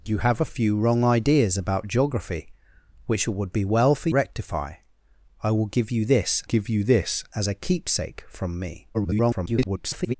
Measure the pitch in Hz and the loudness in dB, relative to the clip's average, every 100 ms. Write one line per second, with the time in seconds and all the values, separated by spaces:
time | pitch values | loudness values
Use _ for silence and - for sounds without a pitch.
0 | - 107 117 120 - - 110 104 117 120 | -2 0 0 2 -2 0 0 2 2 4
1 | 120 120 110 151 107 98 92 98 101 113 | 4 4 4 4 4 0 0 -2 0 0
2 | 143 127 - 82 - - - - _ - | 0 -2 -4 -8 -8 -20 -20 -20 _ -14
3 | - 110 - 98 95 110 98 110 127 147 | -4 -2 0 -2 -2 -2 2 4 4 2
4 | - 131 - - - 80 71 - _ _ | 2 0 -2 -6 -6 -6 -6 -14 _ _
5 | _ _ _ _ 107 110 104 123 110 117 | _ _ _ _ 0 0 0 -2 0 -2
6 | 107 127 - - - 117 104 107 104 117 | 2 2 2 -6 0 -2 0 0 4 4
7 | - - - 110 101 98 - 90 - - | 2 -8 -6 -4 -4 -4 -2 -2 -2 -6
8 | 82 - - - 90 87 90 - - 113 | -6 -10 -20 -8 -6 -6 -8 -10 -8 -4
9 | 92 104 120 117 90 113 92 95 - - | -2 2 2 0 0 0 0 -4 -6 -6
10 | 110 | -4